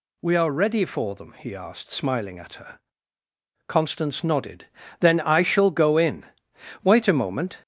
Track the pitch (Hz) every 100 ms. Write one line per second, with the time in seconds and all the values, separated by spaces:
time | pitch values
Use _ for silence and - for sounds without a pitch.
0 | _ _ 165 175 165 139 214 220 175 -
1 | 107 98 95 - 120 95 87 - - -
2 | 139 127 98 90 87 - - - _ _
3 | _ _ _ _ _ _ - 165 156 -
4 | 151 - 165 147 87 85 - _ - -
5 | 170 165 156 156 180 - 196 160 151 151
6 | 165 104 - _ _ _ - - 185 233
7 | 226 151 98 101 185 -